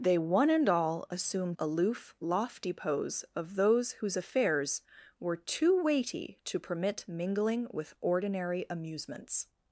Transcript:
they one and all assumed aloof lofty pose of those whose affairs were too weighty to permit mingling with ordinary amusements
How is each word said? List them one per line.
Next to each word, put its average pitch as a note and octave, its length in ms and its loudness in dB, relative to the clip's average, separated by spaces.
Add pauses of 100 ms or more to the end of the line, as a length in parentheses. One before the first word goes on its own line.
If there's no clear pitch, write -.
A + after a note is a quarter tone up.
they F3+ 160 4
one F3+ 320 4
and D#4+ 180 4
all E3 440 2
assumed F3+ 460 -4
aloof E3+ 600 0
lofty F3+ 520 -2
pose D3 520 -2 (100)
of E3+ 220 -6
those A3+ 480 4
whose F#3 140 -2
affairs D#3+ 640 0 (360)
were E3+ 200 -4
too F4+ 440 2
weighty C#4+ 640 -2
to - 160 -4
permit F3+ 480 -4
mingling G3+ 640 -2
with - 300 -8
ordinary F3+ 680 0
amusements - 760 -8 (240)